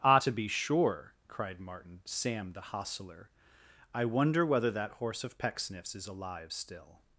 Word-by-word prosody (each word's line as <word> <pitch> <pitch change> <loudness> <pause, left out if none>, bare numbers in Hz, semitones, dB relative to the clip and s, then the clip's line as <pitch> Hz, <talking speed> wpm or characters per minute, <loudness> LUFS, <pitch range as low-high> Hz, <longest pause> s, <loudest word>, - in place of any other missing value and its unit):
'Ah, 135 0 +11
to 135 0 +7
be 110 -3 -2
sure!' 145 +10 +2
cried 95 -1 -6
Martin; 90 -1 -13
'Sam, 105 -5 -2
the - - -12
hostler. 90 -4 -7 0.7
I 120 0 +2
wonder 145 +8 +5
whether 125 -6 +4
that 105 0 -3
horse 115 -2 -4
of - - -8
Pecksniff's 90 -1 -3
is 95 0 -8
alive 90 -4 -8
still? - - -8
105 Hz, 160 wpm, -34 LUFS, 90-125 Hz, 0.7 s, Ah